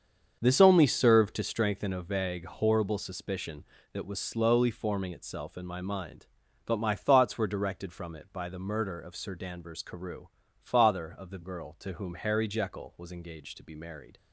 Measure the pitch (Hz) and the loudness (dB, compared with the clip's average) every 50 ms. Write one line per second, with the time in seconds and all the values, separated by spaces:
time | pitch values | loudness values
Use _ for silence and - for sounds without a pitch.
0 | _ _ _ _ _ _ _ _ 113 123 135 - 190 190 185 175 151 127 - - | _ _ _ _ _ _ _ _ 2 2 8 10 10 10 10 10 8 6 4 4
1 | - 120 113 113 107 101 _ - 101 - - - 110 104 101 - - 98 95 92 | 6 8 8 8 6 4 _ -6 -6 -4 -2 0 0 0 0 -2 -4 -4 -4 -4
2 | 87 87 98 95 95 92 90 87 85 90 - - 110 110 110 110 104 95 107 101 | -4 -4 -2 -2 -2 -2 -4 -6 -8 -12 -6 0 2 2 4 2 2 0 -2 -4
3 | - - 90 - - - 98 92 - - 76 76 - _ _ - _ _ _ 101 | -4 -8 -12 -10 -6 -6 -4 -4 -4 -8 -10 -12 -14 _ _ -20 _ _ _ -8
4 | 87 90 101 - - - - 113 110 113 120 120 123 123 - - - 107 104 98 | -6 -6 -8 -8 -8 -6 -2 2 4 4 4 4 4 2 -2 -2 -4 -2 -2 -2
5 | 95 92 87 - - - - 82 73 - _ 92 90 90 90 90 90 98 101 98 | -4 -6 -8 -10 -12 -10 -8 -8 -8 -8 _ -10 -8 -8 -6 -6 -6 -4 -4 -6
6 | 87 - 64 - - _ _ _ _ _ _ _ _ - 117 104 113 110 104 - | -6 -10 -14 -18 -20 _ _ _ _ _ _ _ _ -4 -2 0 0 -2 -2 -2
7 | _ - 139 127 127 - - - 113 95 101 98 101 98 95 _ - 90 - - | _ 6 6 6 6 4 0 -4 -2 -2 0 -2 -2 -2 -4 _ -10 -12 -10 -10
8 | 92 85 82 76 - _ - 92 87 90 87 90 92 101 107 110 107 95 87 82 | -10 -10 -10 -12 -14 _ -8 -8 -8 -6 -8 -8 -6 -4 -2 -2 -2 -4 -6 -8
9 | 71 87 - - - 101 92 82 98 90 90 87 82 85 80 - - - - 87 | -10 -12 -12 -10 -8 -8 -8 -8 -8 -10 -10 -10 -12 -12 -12 -12 -12 -12 -10 -10
10 | 90 90 80 65 - - _ _ _ _ _ _ _ - - 123 117 110 95 90 | -8 -8 -8 -10 -12 -18 _ _ _ _ _ _ _ 2 4 6 6 6 4 2
11 | 82 80 85 - 95 87 98 90 82 92 90 85 78 76 78 _ - 95 85 78 | -6 -8 -12 -14 -12 -12 -12 -12 -10 -8 -8 -8 -10 -12 -14 _ -10 -8 -6 -6
12 | 101 90 87 - - 107 107 110 110 104 98 110 98 92 - 87 65 62 _ - | -6 -8 -8 -6 -2 0 0 0 0 -2 -2 -4 -4 -4 -6 -12 -12 -14 _ -14
13 | 87 85 90 87 82 85 82 80 73 - - - - - 78 76 80 82 80 73 | -12 -12 -10 -10 -10 -12 -12 -12 -14 -14 -16 -16 -16 -14 -14 -12 -10 -10 -12 -12
14 | 64 58 - _ _ _ | -14 -18 -20 _ _ _